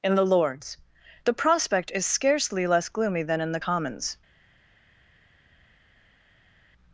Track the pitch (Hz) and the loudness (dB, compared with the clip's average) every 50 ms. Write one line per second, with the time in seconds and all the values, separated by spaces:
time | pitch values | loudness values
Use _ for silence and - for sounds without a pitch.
0 | - 190 196 190 190 190 185 180 160 143 131 147 - - - - - _ _ _ | 2 2 2 4 4 4 4 4 4 2 -2 -6 -12 -16 -16 -18 -20 _ _ _
1 | _ - - - _ 240 233 - - 311 330 330 - - 208 185 175 - - 196 | _ -20 -20 -2 _ -2 0 2 2 2 4 2 2 0 0 -2 -2 -2 -6 -4
2 | 180 - - - - 269 285 - - - 202 185 180 175 175 170 175 - - 220 | -2 -2 -2 0 2 2 2 2 0 -2 -2 -2 0 2 2 2 2 -2 -4 -2
3 | 220 208 185 165 151 151 160 160 160 160 165 165 - 180 175 170 156 131 113 - | -2 -2 -2 -2 -2 -2 -2 -2 -2 -4 -4 -4 -4 -2 -2 -2 -2 -4 -6 -8
4 | - - - _ _ _ _ _ _ _ _ _ _ _ _ _ _ _ _ _ | -10 -10 -10 _ _ _ _ _ _ _ _ _ _ _ _ _ _ _ _ _
5 | _ _ _ _ _ _ _ _ _ _ _ _ _ _ _ _ _ _ _ _ | _ _ _ _ _ _ _ _ _ _ _ _ _ _ _ _ _ _ _ _
6 | _ _ _ _ _ _ _ _ _ _ _ _ _ _ _ _ _ _ | _ _ _ _ _ _ _ _ _ _ _ _ _ _ _ _ _ _